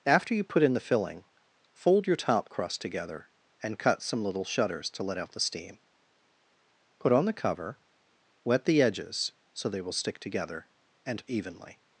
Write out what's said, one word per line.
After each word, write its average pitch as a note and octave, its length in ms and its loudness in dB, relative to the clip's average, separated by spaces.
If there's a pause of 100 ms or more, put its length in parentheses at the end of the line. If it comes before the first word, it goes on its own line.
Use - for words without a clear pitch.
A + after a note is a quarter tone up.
After C#3+ 280 4
you G#2+ 100 0
put - 200 4
in C3 100 6
the B2 60 2
filling, F2+ 460 -2 (500)
fold G3 320 4
your F3+ 80 4
top - 340 0
crust - 320 -6
together E2+ 480 -8 (320)
and G#2+ 160 -6
cut - 240 2
some A2+ 220 -4
little F#2+ 200 -2
shutters F2+ 480 -2
to - 120 -8
let F#2+ 160 -4
out E2+ 140 -8
the - 60 -10
steam. F2+ 380 -6 (1200)
Put - 140 2
on C3+ 140 6
the A3 80 0
cover, F2 440 -4 (680)
wet B2 220 2
the D#3 160 4
edges F#2+ 520 0 (200)
so - 160 -4
they G2 120 -4
will F2+ 100 -6
stick - 260 -6
together, E2+ 520 -8 (360)
and A#2+ 220 -8
evenly. F#2 540 -8 (200)